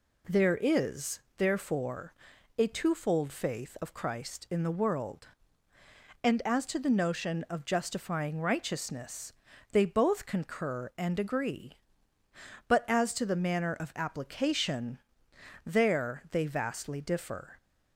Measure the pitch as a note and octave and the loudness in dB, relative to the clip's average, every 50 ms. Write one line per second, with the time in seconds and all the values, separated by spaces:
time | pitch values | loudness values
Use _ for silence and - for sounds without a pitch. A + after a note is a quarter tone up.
0 | _ _ _ _ _ - F3 G3+ F#3+ F#3 F3 - - C#4 D#4+ C#4 C3+ G2 B1+ C#3+ | _ _ _ _ _ 0 4 6 6 6 4 4 4 4 4 4 2 0 -4 -6
1 | - - - - _ _ _ - F#3+ F#3+ G3 G3 - - D#3+ C#3+ B2 B2 B2+ - | -8 -8 -8 -10 _ _ _ 2 2 2 2 0 -2 -2 -2 -2 -2 -4 -6 -8
2 | - E3 _ _ - - - - _ _ _ - A3+ A3 - - - E4 E4 - | -10 -14 _ _ -20 -20 -20 -20 _ _ _ 2 2 2 2 0 2 2 2 2
3 | - A3 F3 D#3+ D3+ C#3 - - - C#3+ A#2+ A2 C3 - - - - - _ - | 2 2 2 2 2 -2 -6 -4 -4 -2 -2 -4 -10 -12 -10 -10 -10 -10 _ -6
4 | - C3 A#2 A#2 B2 - - - - _ F3 E3+ E3 E3 E3+ F3 A3 A3 F3 C#3 | -4 -4 -4 -4 -8 -10 -12 -12 -8 _ -2 0 0 0 0 0 0 0 0 0
5 | A#2 G2 - - - - - _ _ _ _ _ _ _ _ - - - - - | -2 -6 -8 -12 -18 -20 -20 _ _ _ _ _ _ _ _ -20 -20 -20 -20 -20
6 | - - - _ - A#3+ A#3 A#3 - A3 A#3 C4 C4+ - - D4+ B3+ D4 A#3 G3+ | -20 -20 -16 _ 2 2 2 4 2 2 2 2 0 0 -4 0 4 4 4 6
7 | F3 E3+ E3+ - - F#3 E3 E3 E3 _ E3+ D#3+ C#3+ - F#3 F3 - - - F#3+ | 4 2 2 0 -2 -2 -2 -2 -2 _ -6 -6 -2 0 0 0 0 -2 -8 -8
8 | - - F3 D#3 D3+ D3 D3+ D#3+ E3 F3 A3 E4 - - - C#3 - - D3 B2 | -4 -2 -2 -2 0 -2 -2 0 2 2 2 2 0 -4 -4 -4 -4 -6 -8 -8
9 | A#2+ - - - - - - _ _ - - - - _ - G#3 G3+ F3 - A3 | -8 -10 -12 -12 -12 -14 -16 _ _ -20 -20 -20 -20 _ 4 4 4 4 4 4
10 | A#3+ F4 G4+ - - - - F#3 D#3 - - - E3+ C#3+ B2+ B2 B2 - _ - | 4 4 4 0 -2 -4 -2 -2 -2 -4 -8 -6 -4 -4 -4 -4 -6 -8 _ -4
11 | F3 F3 F3 F#3 G#3 G3+ B3+ C4 C#4 G#3+ C#3 - - C#3 - _ _ _ _ _ | -2 -2 0 -2 -2 -2 -2 -2 -2 -2 -4 -6 -10 -16 -20 _ _ _ _ _
12 | _ _ _ _ _ _ _ - - - - - _ _ A#3+ A#3 - - A#3 A#3 | _ _ _ _ _ _ _ -20 -18 -18 -18 -20 _ _ 4 4 4 2 2 2
13 | A#3 A#3 - - B3 G3 F#3 F3 F3+ F3+ F3 F3 F3 E3+ - - E3 D3 - - | 2 2 0 -4 0 0 0 0 2 0 0 0 0 -2 -2 -4 -6 -8 -4 -6
14 | E3 D3+ - D3+ C#3 - - - C4 D4+ D4+ - - - C#3+ A#2+ A#2+ A#2+ B2+ - | -6 -4 -4 -8 -8 -8 -2 0 0 2 2 0 0 0 -2 -2 -4 -6 -6 -10
15 | _ _ _ _ _ _ _ - - - - - _ - E3 A3 A3+ A3 F3+ C#3+ | _ _ _ _ _ _ _ -20 -20 -20 -20 -14 _ 0 4 4 4 4 4 2
16 | B2 A#2+ B2+ - - - - E3+ D#3 D3+ C#3 D3 A2+ A#2 A#2 - - - C#3+ C#3+ | 0 -4 -6 -10 -12 -2 0 0 0 0 -2 -2 -2 -2 -4 -8 -8 -6 -8 -6
17 | D3 - F3 E3+ - - - F2+ - - - - _ _ _ _ _ _ _ | -2 -2 -2 -2 -2 -6 -8 -8 -8 -14 -20 -20 _ _ _ _ _ _ _